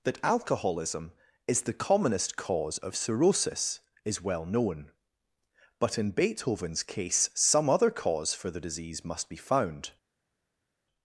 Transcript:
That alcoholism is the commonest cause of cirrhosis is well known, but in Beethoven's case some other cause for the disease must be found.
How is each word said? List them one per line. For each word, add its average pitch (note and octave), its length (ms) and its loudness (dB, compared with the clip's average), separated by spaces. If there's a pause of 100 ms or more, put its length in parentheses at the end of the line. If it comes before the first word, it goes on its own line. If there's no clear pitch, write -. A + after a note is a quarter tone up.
That - 200 -2
alcoholism F2 880 0 (360)
is B2 160 2
the A#2 100 -2
commonest E3 640 2
cause D#2+ 440 -2
of - 160 -8
cirrhosis - 840 2 (240)
is G#2 160 -2
well E2+ 240 -2
known, F2+ 460 -2 (880)
but - 180 0
in G#2 140 0
Beethoven's G#2 720 -2
case - 500 -2
some D3+ 360 4
other F#3 220 6
cause D#2+ 420 0
for - 180 -4
the E2 100 -6
disease E2 420 -8
must E2 260 -6
be E2+ 80 -12
found. F2 560 -2 (1120)